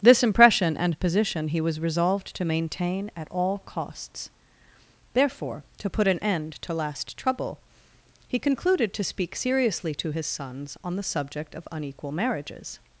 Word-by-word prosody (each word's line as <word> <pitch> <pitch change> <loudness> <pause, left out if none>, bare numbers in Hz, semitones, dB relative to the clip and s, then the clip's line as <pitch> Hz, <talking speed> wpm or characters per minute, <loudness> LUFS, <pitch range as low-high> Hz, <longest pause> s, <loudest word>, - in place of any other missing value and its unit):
This 245 +2 +10
impression 215 -7 +8
and 170 -2 0
position 180 -4 +1
he 165 +1 0
was 160 -1 -1
resolved 170 +4 0
to - - -3
maintain 175 +4 -2
at 160 -2 -8
all 185 +2 0
costs, - - -8 0.8
therefore, 265 - +1
to 200 - -3
put 210 +1 +1
an 190 -2 +4
end 165 -7 -1
to 170 - -4
last 150 -4 -4
trouble, 260 0 -2 0.7
he 250 - -1
concluded 280 - +2
to 205 - -2
speak 180 -2 -3
seriously 240 -11 +1
to 155 - -3
his 160 0 -3
sons 140 -1 -6
on 180 0 -4
the 200 - -3
subject 150 -2 -4
of 165 - -11
unequal 145 -2 -7
marriages. 175 - -3
175 Hz, 155 wpm, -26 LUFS, 155-210 Hz, 0.8 s, This